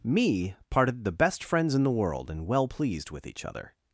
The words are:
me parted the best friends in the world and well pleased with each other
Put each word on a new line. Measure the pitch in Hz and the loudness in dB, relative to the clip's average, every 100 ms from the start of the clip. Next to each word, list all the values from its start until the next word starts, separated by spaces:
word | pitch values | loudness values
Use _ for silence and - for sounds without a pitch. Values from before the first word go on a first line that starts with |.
me | 110 180 240 98 92 - _ | 2 2 4 2 -2 -6 _
parted | 131 127 123 | 2 2 0
the | 104 | -4
best | 82 165 - | 2 0 0
friends | - 165 160 | -2 0 2
in | 135 | 4
the | 135 | 4
world | 117 95 67 65 | 2 0 0 -6
and | 80 82 | -6 0
well | 131 131 | 0 0
pleased | - 143 82 - | -2 -2 -2 -6
with | 71 - | -12 -12
each | - | -10
other | - - - _ _ | -10 -10 -12 _ _